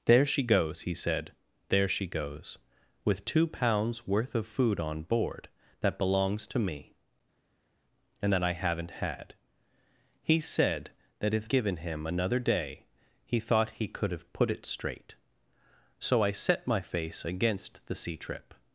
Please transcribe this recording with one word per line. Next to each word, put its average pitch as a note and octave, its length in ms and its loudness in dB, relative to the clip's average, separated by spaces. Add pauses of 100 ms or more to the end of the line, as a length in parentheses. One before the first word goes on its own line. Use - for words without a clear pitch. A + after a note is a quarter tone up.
"There B2 200 6
she - 160 -2
goes," F#2 400 2
he F2 140 -2
said, D#2 360 -2 (380)
"there G2 180 4
she F#2 200 -2
goes, D2 500 -8 (480)
with G2 180 0
two D#3+ 220 2
pounds' A#2 640 -2
worth G#2+ 260 0
of A2 140 -2
food A2 320 2
on D#2 240 -2
board G#2 440 -2 (340)
that G2 180 0
belongs F#2+ 480 2
to - 120 -2
me, D#2+ 360 -4 (1200)
and G2+ 120 2
that F#2 100 4
I F2 120 2
haven't E2+ 360 -2
had." - 460 -6 (840)
He D#3+ 200 2
said F2+ 500 0 (300)
that G#2 140 2
if G#2+ 140 -2
given G#2+ 300 2
him D#2 300 -4
another F2+ 340 0
day F2 460 -2 (380)
he A#2 140 -2
thought A2 400 2
he G#2+ 80 0
could G2 240 -2
have - 220 -8
put A2+ 180 2
it - 140 -4
straight. - 500 -8 (880)
So A#2 220 4
I G2+ 100 4
set - 340 0
my G#2+ 140 2
face D#2+ 440 -4
against F#2+ 640 -2
the F#2+ 80 -4
sea E2 220 -6
trip. - 360 -10 (220)